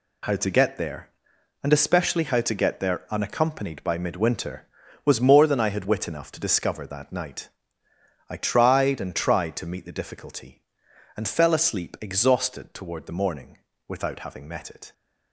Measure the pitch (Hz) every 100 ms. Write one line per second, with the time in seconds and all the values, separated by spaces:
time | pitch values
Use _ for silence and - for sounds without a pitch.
0 | _ _ - 101 98 107 135 - 80 71
1 | - _ _ _ _ _ 143 147 - 175
2 | 165 170 156 123 117 101 98 - 95 90
3 | - 107 101 - 160 - 95 80 - 85
4 | 90 87 113 120 78 64 _ _ - -
5 | - 113 127 143 151 135 107 101 95 101
6 | - 76 69 - 95 - 104 80 69 71
7 | 71 92 78 - - _ _ _ _ _
8 | _ _ _ 90 - 123 120 135 135 131
9 | 95 87 - 104 85 - 85 92 - 73
10 | - - 73 - - - _ _ _ _
11 | _ - 110 - 170 156 - 101 85 -
12 | 104 92 131 127 - - - - 90 82
13 | 78 85 98 73 64 - _ _ _ 92
14 | 85 - 78 - 73 82 - - - _
15 | _ _ _